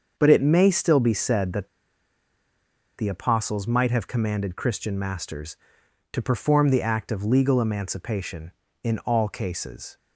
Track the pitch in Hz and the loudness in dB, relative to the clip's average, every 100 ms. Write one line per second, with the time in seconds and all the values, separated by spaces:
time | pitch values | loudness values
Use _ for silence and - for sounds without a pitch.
0 | _ _ 151 123 139 165 196 - - 147 | _ _ 6 6 6 6 4 4 2 4
1 | 120 107 - 110 95 101 - _ _ _ | 4 0 0 0 0 -4 -8 _ _ _
2 | _ _ _ _ _ _ _ _ _ - | _ _ _ _ _ _ _ _ _ -6
3 | 104 95 - 113 - 104 98 120 123 120 | -4 -2 0 0 0 -4 0 0 2 -2
4 | - - 110 104 98 - 123 110 107 98 | -2 -4 -2 -2 -4 -4 -4 -4 -6 -4
5 | 98 90 - 73 80 - _ _ _ _ | -4 -6 -8 -10 -10 -16 _ _ _ _
6 | _ - 113 120 - 147 147 131 107 110 | _ -6 -2 -2 2 4 4 2 0 -4
7 | - 101 104 131 131 127 110 104 95 92 | -4 -4 2 2 2 2 0 -2 -6 -8
8 | - 107 - 82 80 _ _ _ 117 110 | -4 -6 -6 -10 -14 _ _ _ -4 -4
9 | - 117 107 - 101 85 65 60 - - | 0 0 0 -4 -6 -6 -10 -12 -16 -20
10 | _ | _